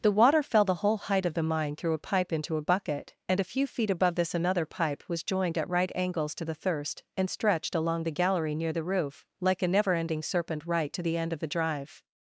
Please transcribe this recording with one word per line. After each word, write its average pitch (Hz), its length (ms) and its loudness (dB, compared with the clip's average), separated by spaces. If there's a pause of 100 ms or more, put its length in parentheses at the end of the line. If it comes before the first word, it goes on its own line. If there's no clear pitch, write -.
The 214 100 4
water 247 300 6
fell 214 240 4
the 180 160 0
whole 208 160 2
height 196 300 0
of 160 80 -2
the 165 80 0
mine 160 320 0
through 165 180 -2
a 156 60 -2
pipe 185 340 0
into 160 240 -2
a 156 40 0
bucket, 156 540 -2 (140)
and 185 100 2
a 190 120 -4
few 269 160 0
feet 214 240 -2
above 175 240 2
this 170 180 0
another 175 320 0
pipe 151 420 -4
was 170 140 -2
joined 185 380 -2
at - 100 -4
right 180 240 0
angles 170 420 -2
to 165 100 -6
the 156 100 -4
thirst - 480 -4 (120)
and 190 140 0
stretched - 460 0
along 165 260 0
the 160 160 -2
gallery 175 380 2
near 160 180 -2
the 165 100 -2
roof 170 440 -4 (120)
like 185 220 0
a 185 60 0
never 190 260 2
ending 160 300 -2
serpent 160 420 -4
right 165 280 -2
to 175 100 -6
the 165 140 0
end 165 160 -2
of 185 60 -6
the 165 80 -4
drive. 160 560 -4 (220)